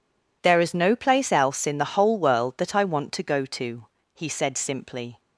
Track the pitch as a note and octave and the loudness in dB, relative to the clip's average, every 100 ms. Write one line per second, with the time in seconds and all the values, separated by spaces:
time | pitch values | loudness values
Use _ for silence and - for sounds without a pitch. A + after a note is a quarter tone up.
0 | _ _ _ _ F3+ E3+ E3+ F3 F3+ A#3+ | _ _ _ _ 4 4 2 2 2 2
1 | C4+ C4 C4 D#3 C3+ - D3+ D3 D3 - | 2 0 2 2 2 0 -4 -2 -2 2
2 | G#3 A3 D3+ A#2+ B2 - F3+ G#3 G3+ D3+ | 2 4 2 2 0 -4 -2 0 0 -2
3 | - - - C#3+ C3 - B2 A#2 A2 _ | -4 -8 -2 -2 -2 -6 -8 -8 -16 _
4 | _ - D#3+ - C#3+ C3 - C3+ - B2+ | _ -12 -10 -2 -2 -2 -4 -6 -8 -10
5 | A#2+ A#2 _ | -10 -14 _